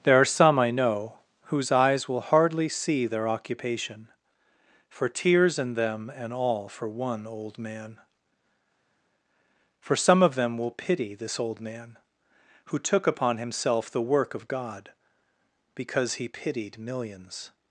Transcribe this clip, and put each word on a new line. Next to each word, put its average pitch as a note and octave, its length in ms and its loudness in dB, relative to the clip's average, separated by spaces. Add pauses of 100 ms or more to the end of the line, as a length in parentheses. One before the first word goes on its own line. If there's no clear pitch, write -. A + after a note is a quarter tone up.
There C3 160 8
are G#3 60 8
some D#3 320 6
I A#2+ 140 4
know A2+ 480 -2 (260)
Whose C#3+ 260 -2
eyes C3 360 4
will B2+ 140 -4
hardly D#3+ 480 2
see C#3+ 360 -2
their A2 220 -2
occupation, A2 800 -6 (800)
For B2+ 200 -2
tears F3 500 4
in B2 160 -4
them A2 400 -2
and A#2+ 180 -10
all A#2+ 360 -2
for - 180 -8
one A2 400 -6
old A2 320 -10
man; A2 400 -12 (1800)
For - 160 0
some F#3 260 6
of D3+ 120 4
them A#2+ 220 -2
will A#2+ 140 -4
pity A#2 440 -4
this A2 240 -8
old A2+ 200 -4
man, A#2 380 -14 (680)
Who D3 140 -4
took F#3+ 280 2
upon B2 300 0
himself A#2 540 -2
the B2 100 -2
work C3 340 0
of G#2+ 120 -10
God A2 440 -10 (840)
Because B2+ 400 -2
he A#2+ 140 -8
pitied A#2 500 -8
millions. A2 760 -10 (200)